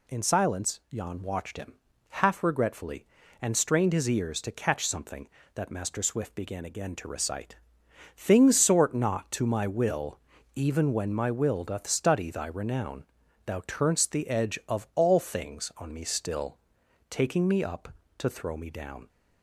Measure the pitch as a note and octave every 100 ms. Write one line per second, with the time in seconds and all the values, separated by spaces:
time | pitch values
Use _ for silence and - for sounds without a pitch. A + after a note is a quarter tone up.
0 | _ B2 - F3+ F#3+ F#2+ G#2+ - _ A2
1 | F2 F2 F#2+ F#2+ - - - - _ _
2 | _ - G3 - F3 C3+ A2+ - E2 C#2
3 | _ _ - - A#2 A2+ - D#3+ F#3 E3
4 | B2 A#2 E2 D#2 - - - C#3+ - E2+
5 | D2+ C#2 - - - - G2 F2+ F2+ -
6 | - A2+ G2+ - F#2 F#2 E2+ G2+ F#2+ F2
7 | D#2+ C#2 - C#2 - - _ _ _ -
8 | - - - G#3+ C4+ - - F3+ D3 B2
9 | A#2 F#2+ - - A#2+ A2+ G2+ G#2 A#2 D2+
10 | D2 - _ - _ - C#3 C#3+ D3 A2
11 | G2+ G#2+ A#2+ A#2+ D3 F#2+ F2 G2+ - -
12 | E3+ C#3+ E2 E2 D#2 F#2 G#2+ B2+ F#2 C2+
13 | - _ _ _ - F#2 - - D3 E3
14 | - D3 - A#2 A2 - - A2 - -
15 | E3+ F#3 - - D2 - - - D#2+ D#2
16 | E2 - - D#2 C#2 - _ _ _ _
17 | _ - C3 F3+ F3+ G3 F2 F2 - -
18 | _ - B2+ - F2+ D#2+ E2 D#2 C#2+ C2
19 | B1 _ _ _